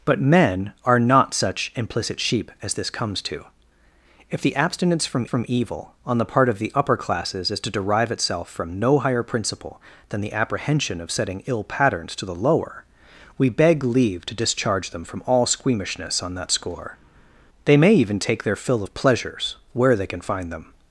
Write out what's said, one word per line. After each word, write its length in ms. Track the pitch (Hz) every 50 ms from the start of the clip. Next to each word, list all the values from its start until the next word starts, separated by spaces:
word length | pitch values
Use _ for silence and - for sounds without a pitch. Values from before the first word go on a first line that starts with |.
| _
But 160 | - 135 -
men 540 | 135 135 160 185 170 107 92 92 98 104 - _ _
are 160 | 127 123 120
not 340 | 117 120 131 135 120 - -
such 380 | - 120 98 92 - - - _
implicit 440 | 127 117 - - 120 104 - - -
sheep 320 | - - 131 107 90 - - _
as 120 | - 101 -
this 160 | - 95 -
comes 320 | - - 120 107 95 - -
to. 220 | - 87 85 85 - _ _ _ _ _ _ _ _ _ _ _ _ _ _ _ _
If 100 | - -
the 140 | - 143 -
abstinence 500 | 139 151 175 - - 180 175 170 156 -
from 220 | - - 131 113
from 220 | - - 123 110
evil 460 | - 123 123 117 - 82 78 - - _ _ _
on 120 | - 123
the 80 | 117 110
part 240 | - - 139 131 123
of 80 | 107
the 140 | 98 110 - -
upper 240 | 139 139 - 123
classes 540 | - - - 98 87 85 - - 95 90 107
is 80 | 104 95
to 80 | - 117
derive 420 | 98 107 95 101 104 107 117 113
itself 380 | 113 - - - 98 87 85 -
from 300 | - - 90 85 87 95
no 200 | 113 127 147 143
higher 240 | 120 135 127 120 117
principle, 560 | - - 117 101 - 104 - - 76 - - _ - - - _ _
than 120 | - 107
the 120 | 98 107 110
apprehension 680 | 107 113 - 104 95 - - 151 147 - - 98 85
of 120 | 85 -
setting 320 | - - 110 98 92 98 -
ill 180 | - 127 107 101
patterns 520 | - - - 143 135 107 85 82 - -
to 100 | - 113
the 100 | 92 87
lower, 480 | 85 104 139 160 120 - - - - - _ _ _ _ - - - - - -
we 100 | - 139
beg 360 | 127 104 - 156 170 170 143 131
leave 420 | 123 117 131 127 107 92 87 -
to 80 | - 113
discharge 560 | 101 113 - - - - 113 98 95 85 -
them 140 | - 90 82
from 200 | - - 98 -
all 200 | - 127 123 120
squeamishness 760 | 113 - - - 139 123 104 90 - - - 82 - - -
on 120 | 92 90 90
that 180 | 90 87 -
score: 460 | - - - 90 85 78 - - - _ _ _ _ - - _ _ _ _ _ _ _ _
they 140 | - 147
may 160 | 143 156 196 226
even 260 | 170 117 98 104 98
take 240 | - - 113 - -
their 140 | 113 101
fill 260 | - - - 127 110
of 140 | 98 - _
pleasures, 640 | - - 135 120 - - 78 - - - - - - _ _ _
where 200 | 117 123 131 123
they 120 | 98 95
can 160 | - - 90
find 280 | - - 104 95 90 82
them. 220 | 82 80 78 - - _ _ _